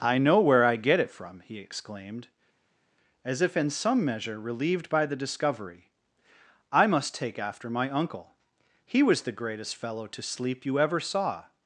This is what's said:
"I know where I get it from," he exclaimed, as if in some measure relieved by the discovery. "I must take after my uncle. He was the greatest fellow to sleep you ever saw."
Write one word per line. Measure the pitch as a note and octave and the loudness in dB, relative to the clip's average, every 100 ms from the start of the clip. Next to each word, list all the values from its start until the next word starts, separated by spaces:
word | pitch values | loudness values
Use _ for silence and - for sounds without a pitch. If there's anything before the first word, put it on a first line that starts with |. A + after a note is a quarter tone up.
"I | A#2+ B2+ | 2 4
know | C#3 G3 | 6 6
where | E3+ B2 | 8 8
I | A#2+ A#2 | 6 4
get | A#2+ F3 | 2 2
it | A#2 | 2
from," | - F2+ F#2 | -6 -16 -16
he | - G#2+ | -14 -14
exclaimed, | G2 - - G2+ G2 A#2 A#2+ _ _ _ _ _ _ _ _ _ | -12 -14 -12 -14 -12 -12 -14 _ _ _ _ _ _ _ _ _
as | B2 C3 | -8 -2
if | F3 | 0
in | F3 D3 | 0 -2
some | C#3+ G#3+ B3+ | 0 0 2
measure | D3+ A2 A2+ G#2+ | 0 -2 -8 -8
relieved | A2 A#2+ D3+ F3+ D#3 | -8 -4 0 0 0
by | D#3 | 0
the | D3+ C#3 | 0 -4
discovery. | C3+ - D3+ A#2 G2 E2+ _ _ _ _ _ _ _ _ _ | -6 -2 -2 -2 -10 -14 _ _ _ _ _ _ _ _ _
"I | C#3+ G#3+ | 4 4
must | D#3+ - - | 4 -2 -6
take | B2 G#2 | -8 -6
after | G#2 - A#2 | -8 -8 -6
my | A#2+ C3 | -4 -2
uncle. | C#3 E3+ F#2 - _ _ _ _ _ _ | -2 -4 -6 -16 _ _ _ _ _ _
He | B3 | 2
was | C#4 D3+ | 4 2
the | - | 0
greatest | G#2 A#2 G#2+ G#2+ | -6 -8 -8 -10
fellow | - A#2 A2 G#2+ | -10 -8 -8 -10
to | - | -12
sleep | - - B2+ B2+ | -10 -6 -4 -4
you | C3+ C#3 | -2 0
ever | D3+ E3 | 2 0
saw." | - G3 F#3 F2 - _ | -2 -2 -2 -6 -12 _